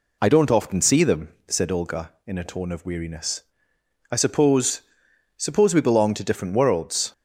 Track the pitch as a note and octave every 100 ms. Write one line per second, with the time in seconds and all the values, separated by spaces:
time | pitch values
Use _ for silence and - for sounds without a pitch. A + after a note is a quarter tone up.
0 | _ _ G#2+ D#3 D3 A2+ - F#2+ - C#3
1 | D#3 D#2 D#2+ _ _ - F2 F2+ E2+ D#2+
2 | E2 _ - F#2 E2+ F#2 F2+ E2+ - F2
3 | E2 D#2+ - - _ _ _ _ _ _
4 | _ A#2 C3+ - C#3+ C3+ A#2+ - _ _
5 | _ _ _ _ - D3 G#3 E3+ B2+ A2+
6 | G#2+ G#2 G#2 G#2+ F#2+ G#2 C3+ F2 - -
7 | - _